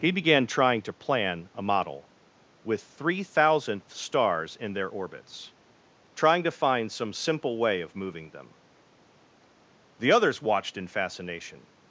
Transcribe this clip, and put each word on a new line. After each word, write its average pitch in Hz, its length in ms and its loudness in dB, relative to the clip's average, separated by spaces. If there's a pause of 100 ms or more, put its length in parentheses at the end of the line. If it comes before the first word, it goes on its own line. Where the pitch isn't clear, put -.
He 156 80 2
began 156 380 4
trying 127 340 2
to 101 120 -10
plan 95 600 -2
a 107 80 -10
model 90 480 -2 (540)
with 107 180 -2
three 180 400 -4
thousandth 156 720 2
stars 90 600 0
in 107 180 -8
their 95 160 -4
orbits, 85 640 -12 (640)
trying 165 260 4
to 165 80 0
find 127 420 0
some 110 220 -8
simple 143 460 -2
way 107 220 2
of 80 140 -10
moving 82 360 -8
them. 65 240 -20 (1400)
The 123 120 2
others 208 300 4
watched 104 340 0
in 92 120 -8
fascination. 87 800 -8 (240)